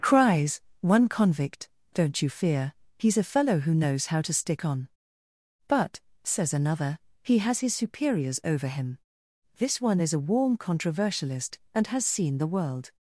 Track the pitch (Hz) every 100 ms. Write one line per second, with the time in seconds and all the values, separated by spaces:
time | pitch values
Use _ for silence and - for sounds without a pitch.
0 | - 269 254 165 147 - - - 175 220
1 | 240 - 202 147 143 - - _ _ -
2 | 156 - 143 - 180 143 139 _ - _
3 | 226 214 185 277 285 170 147 160 151 139
4 | - 160 156 156 - 160 156 131 127 _
5 | _ _ _ _ _ _ _ 277 185 -
6 | _ _ - - 160 147 147 156 143 156
7 | _ _ - 233 214 233 254 - 220 -
8 | 294 202 131 131 165 147 135 139 127 127
9 | _ _ _ _ _ _ 269 - 247 185
10 | 160 156 143 240 262 240 - 165 175 156
11 | 208 - 139 131 - - _ 220 214 262
12 | 240 - 160 135 156 190 151 127 - _
13 | _